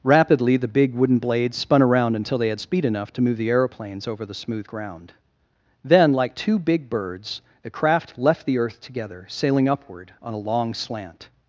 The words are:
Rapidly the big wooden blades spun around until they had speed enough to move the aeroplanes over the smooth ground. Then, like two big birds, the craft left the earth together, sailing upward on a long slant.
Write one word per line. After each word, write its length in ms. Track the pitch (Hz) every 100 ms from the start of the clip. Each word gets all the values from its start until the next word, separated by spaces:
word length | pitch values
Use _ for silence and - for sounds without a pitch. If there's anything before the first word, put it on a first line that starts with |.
Rapidly 540 | 131 151 160 143 120 127
the 100 | 120
big 280 | 117 135
wooden 240 | 120 127 123
blades 380 | 120 117 123 -
spun 240 | - 139
around 340 | 127 123 117
until 240 | 110 104 131
they 100 | 113
had 100 | 107
speed 280 | - 185
enough 280 | 143 104 101
to 80 | -
move 160 | 120 113
the 140 | 113
aeroplanes 560 | 123 127 - 104 98 120
over 180 | 107
the 100 | 104
smooth 340 | 101 - 110 101
ground. 460 | 110 104 85 85 _ _ _ _ _ _ _
Then, 300 | 131 180 160
like 220 | 131 127
two 240 | - - 214
big 300 | 160 165 127
birds, 520 | 113 95 92 107 - _ _
the 80 | 113
craft 480 | - 156 160 - -
left 260 | 131 165
the 140 | - 127
earth 220 | 117 -
together, 440 | - 123 104 90 95
sailing 400 | - 143 139 135
upward 440 | 139 - 90 90 _
on 120 | -
a 60 | 107
long 360 | 104 117 117
slant. 540 | 110 - 113 90 87 - _